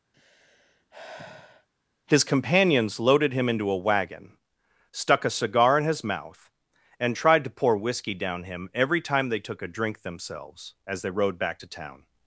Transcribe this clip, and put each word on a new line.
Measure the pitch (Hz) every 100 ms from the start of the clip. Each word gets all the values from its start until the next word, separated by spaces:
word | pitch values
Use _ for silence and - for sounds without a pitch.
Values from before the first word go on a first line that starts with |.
| _ _ _ _ _ _ _ _ _ - - - - - - - _ _ _ _ _
His | 147
companions | - 139 113 180 190 135 110 -
loaded | 117 147 147
him | 131 123
into | 113 101
a | 95
wagon, | 98 101 87 78 - _ _ _ _ _ _
stuck | - - 139
a | 127
cigar | - 113 117 120 147
in |
his | 151 156
mouth, | 107 87 78 - _ _ _ _ _ _
and | 123 113
tried | 160 160
to | 123
pour | - 127 104
whiskey | 113 123 -
down | 92 95 87
him | 90 87 92 117
every | 135 170
time | - 139 131
they | 107
took | - 104
a | 92
drink | 85 110 104
themselves | 92 85 - 76 71 78 - _ -
as | 95
they | 98
rode | 92 101 90
back | 90 82
to | 90
town. | - 73 69 _ _